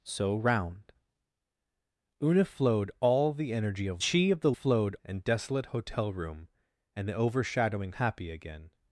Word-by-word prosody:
So 100 Hz, 0 st, -2 dB
round 105 Hz, -4 st, -1 dB, 1.3 s
Una 175 Hz, +6 st, +5 dB
flowed 110 Hz, -, 0 dB
all 130 Hz, +5 st, +4 dB
the 145 Hz, -5 st, -4 dB
energy 105 Hz, -3 st, -3 dB
of 90 Hz, -1 st, -5 dB
she 175 Hz, -, +4 dB
of 185 Hz, -5 st, +1 dB
the 150 Hz, -, +4 dB
flowed 115 Hz, -6 st, +1 dB
and 95 Hz, 0 st, -9 dB
desolate 120 Hz, +4 st, -1 dB
hotel 110 Hz, -3 st, -4 dB
room 80 Hz, -2 st, -9 dB, 0.5 s
and 100 Hz, 0 st, -6 dB
the 105 Hz, -, -3 dB
overshadowing 115 Hz, -4 st, -1 dB
happy 105 Hz, -7 st, -3 dB
again. 80 Hz, 0 st, -14 dB
110 Hz, 140 wpm, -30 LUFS, 95-125 Hz, 1.3 s, Una